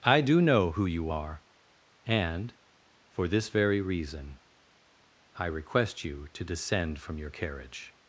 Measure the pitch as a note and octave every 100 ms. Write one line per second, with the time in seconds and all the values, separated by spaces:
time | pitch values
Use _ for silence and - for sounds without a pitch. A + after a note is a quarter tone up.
0 | A#2+ C#3+ C3+ E3+ E3+ A#2+ F2+ F2 F#2+ E2
1 | D#2+ D#2 D2+ D#2 _ _ _ _ _ _
2 | - A2+ E2+ E2+ A#2+ _ _ _ _ _
3 | _ - F2 G#2 A2 G#2+ G#2 G2+ F#2+ F2
4 | D2 D2+ C#2 C2+ _ _ _ _ _ _
5 | _ _ _ - F2 D#2 D2 B2 A2 -
6 | D#2+ C#2+ C#2+ - E2+ E2+ - G2+ E2 D2
7 | - D#2 D2+ - E2 C#2 C2 - - _